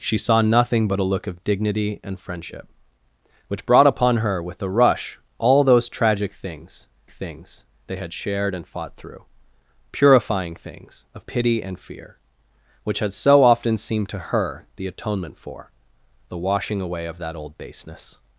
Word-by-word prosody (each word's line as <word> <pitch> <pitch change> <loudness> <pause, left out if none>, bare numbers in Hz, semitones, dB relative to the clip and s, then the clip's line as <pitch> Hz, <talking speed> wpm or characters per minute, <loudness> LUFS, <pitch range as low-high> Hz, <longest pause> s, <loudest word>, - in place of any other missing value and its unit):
She 110 - 0
saw 115 +1 +3
nothing 115 0 +3
but 100 0 -2
a 95 -1 0
look 95 0 -3
of 90 0 -9
dignity 105 0 -2
and 95 -1 -9
friendship, 90 -3 -11 0.8
which 100 0 -7
brought 125 +3 +8
upon 125 -3 +3
her 100 -5 -1
with 90 +1 -10
a 95 - -3
rush 120 +6 +2 0.2
all 135 +5 +5
those 120 -3 +4
tragic 105 -5 0
things 85 -2 -13 0.2
things - - -13 0.2
they 95 - -6
had 85 -3 -9
shared 100 -1 -3
and 85 -2 -7
fought - - -10
through, - - -16 0.7
purifying 110 -11 +4
things - - -17
of - - -16
pity 120 -2 0
and 95 -1 -9
fear, - - -16 0.7
which 105 -1 -3
had 105 -2 -2
so 140 +6 +6
often 120 -2 +4
seemed 105 -1 -3
to 100 - -7
her 80 - -3
the 95 - -7
atonement 95 -1 -6
for, - - -15 0.6
the 90 - -9
washing 100 +3 -2
away 85 -2 -6
of 85 +1 -10
that 80 -1 -8
old 75 0 -12
baseness. - - -13
100 Hz, 165 wpm, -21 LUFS, 90-115 Hz, 0.8 s, brought